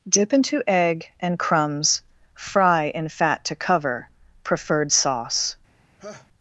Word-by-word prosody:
Dip 200 +5 +3
into 275 +1 +2
egg 170 -4 +1
and 175 -1 -3
crumbs, 150 -3 +1 0.3
fry 180 -6 +2
in 160 +1 -5
fat 160 -1 -1
to 155 - -4
cover, 145 - -2 0.4
preferred 150 -2 -2
sauce. - - +1
165 Hz, 110 wpm, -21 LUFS, 150-185 Hz, 0.4 s, Dip